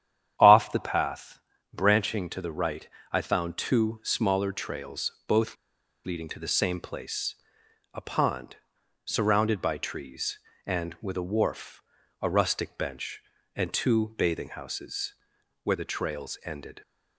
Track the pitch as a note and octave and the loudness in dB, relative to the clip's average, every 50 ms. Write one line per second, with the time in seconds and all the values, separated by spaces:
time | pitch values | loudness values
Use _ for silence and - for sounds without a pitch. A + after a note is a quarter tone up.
0 | _ _ _ _ _ _ _ - G#2+ G#2 G#2 A2 - - - A2+ - - - E2 | _ _ _ _ _ _ _ 10 12 12 12 10 8 0 -4 -4 -4 0 0 0
1 | D#2 C#2+ C#2+ - - - - _ _ _ _ _ _ _ - - F#2 G2+ G#2 A2 | 0 0 -4 -10 -14 -20 -20 _ _ _ _ _ _ _ -6 2 4 6 6 4
2 | G#2 - - G#2+ F#2 E2+ - - F2 E2+ D#2 E2 F2 D#2+ D2+ D#2 - - - - | 2 0 -4 -4 -4 -4 -6 -6 -6 -6 -2 -2 -2 -2 -2 -6 -12 -16 -20 -20
3 | - _ - F#2+ - - G2+ F2+ F2 F2 E2+ - - - C3 A#2 A2+ A2 A2+ A2 | -10 _ -2 -2 0 0 -2 0 0 -2 -4 -6 -2 0 2 2 2 0 -2 -6
4 | _ - - - A2+ G2+ F#2+ F#2+ G2+ G2 G2 - - - E2 C#2+ C#2 C#2 C#2+ - | _ -6 -2 0 2 2 2 2 0 -2 -4 -6 -8 -6 -8 -8 -8 -10 -10 -8
5 | - - _ _ _ - G#2 A2 A2+ - - _ _ _ _ _ _ _ _ _ | -8 -8 _ _ _ 2 2 2 2 0 -6 _ _ _ _ _ _ _ _ _
6 | _ F#2+ F2 D#2+ E2 D#2+ - E2 E2 E2 - - A2 F#2 F2+ F2+ - - - D2+ | _ -6 -6 -6 -6 -8 -8 -8 -6 -4 -2 0 0 0 -2 -4 -6 -8 -10 -10
7 | B1+ - - - - - - _ _ _ _ _ _ _ _ _ _ _ - - | -8 -10 -8 -8 -8 -8 -10 _ _ _ _ _ _ _ _ _ _ _ -14 -12
8 | - - - - D3 A#2 C#2+ B1+ A#1+ - - - _ _ _ _ _ _ _ _ | -12 -4 0 2 2 2 0 -4 -10 -16 -20 -20 _ _ _ _ _ _ _ _
9 | _ - - - G#2 G#2 G#2 G#2 A2 G#2+ A2 F2+ - E2 D#2 D2+ - - - D#2 | _ -4 -2 0 2 4 4 4 4 2 0 0 0 -2 -2 -2 -6 -8 -8 -8
10 | C#2+ C2+ C2 C2+ - - - - _ - _ _ _ - F#2+ F2 E2+ E2+ - - | -10 -10 -12 -8 -8 -8 -8 -10 _ -20 _ _ _ -4 -2 -2 -2 -4 -8 -6
11 | - F#2+ F2+ F#2 F2 F2+ G2+ A2 G#2 D#2+ C#2 - - - - - _ _ _ _ | -6 -4 -4 -4 -4 -2 0 2 2 2 0 -4 -14 -18 -20 -20 _ _ _ _
12 | _ _ _ _ - F2+ E2+ G2+ F#2+ - - - E2+ - _ - E2+ C#2+ C2 B1+ | _ _ _ _ -2 2 4 4 2 2 0 -4 -4 -8 _ -6 -6 -6 -6 -8
13 | - - - - _ _ _ _ _ _ _ - F#2+ E2+ - - - C3 A#2 A2 | -10 -12 -12 -14 _ _ _ _ _ _ _ -4 -4 -2 -2 -2 2 2 2 2
14 | A2 A2 A2 - F2+ F2 E2 D2+ D2 C#2 - - C#2 C2+ - - D2 - - - | 2 -2 -2 0 0 0 0 -2 -6 -8 -10 -12 -10 -10 -10 -10 -10 -10 -8 -8
15 | - - - _ _ _ _ _ _ _ _ _ _ G#2 F#2+ E2+ E2 - - - | -8 -10 -12 _ _ _ _ _ _ _ _ _ _ -2 -2 -2 -2 -6 -4 -4
16 | F#2 D#2+ D2+ D2 C#2 - - - - E2+ D#2 D2 C#2+ C2+ - - - _ _ _ | -4 -4 -4 -6 -8 -10 -12 -10 -8 -8 -8 -8 -10 -12 -16 -16 -20 _ _ _
17 | _ _ _ | _ _ _